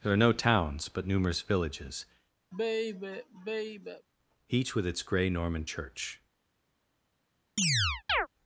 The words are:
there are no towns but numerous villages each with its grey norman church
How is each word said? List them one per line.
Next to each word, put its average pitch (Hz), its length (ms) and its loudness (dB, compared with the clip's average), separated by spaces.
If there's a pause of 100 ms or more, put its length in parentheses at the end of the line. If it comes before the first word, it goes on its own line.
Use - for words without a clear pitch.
there 107 100 2
are 98 60 6
no 113 160 6
towns 85 560 2
but - 160 -4
numerous 92 360 2
villages 78 640 -2 (2500)
each 127 260 0
with 101 100 0
its 87 180 -2
grey 92 260 2
norman 85 380 -2
church - 560 -10 (2250)